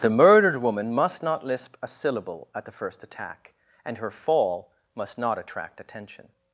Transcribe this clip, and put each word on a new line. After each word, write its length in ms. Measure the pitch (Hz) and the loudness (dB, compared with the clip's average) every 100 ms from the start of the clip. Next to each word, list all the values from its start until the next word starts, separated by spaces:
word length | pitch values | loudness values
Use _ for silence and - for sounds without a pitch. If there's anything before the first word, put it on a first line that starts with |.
The 80 | 117 | 4
murdered 480 | 113 170 214 196 139 | 8 10 10 6 2
woman 340 | 120 101 110 | 0 0 -2
must 300 | 120 175 - | 0 -2 -2
not 240 | 165 160 | -4 -4
lisp 300 | 131 127 - - | -4 -6 -6 -14
a 40 | - | -14
syllable 600 | - 151 120 92 85 - | -4 -4 -4 -8 -14 -12
at 100 | 104 | -14
the 80 | 110 | -14
first 320 | - 98 - | -10 -10 -10
attack, 480 | - - 92 - - _ _ _ | -20 -14 -14 -14 -20 _ _ _
and 140 | - 110 | -12 -8
her 120 | 107 | -8
fall 600 | - - 160 98 87 - _ _ 117 | -6 0 2 2 -2 -10 _ _ -10
must 220 | 101 - | -10 -4
not 200 | 120 104 | -4 -4
attract 400 | - 101 82 - | -6 -12 -12 -16
attention. 500 | - 110 104 - - _ _ | -18 -16 -16 -20 -20 _ _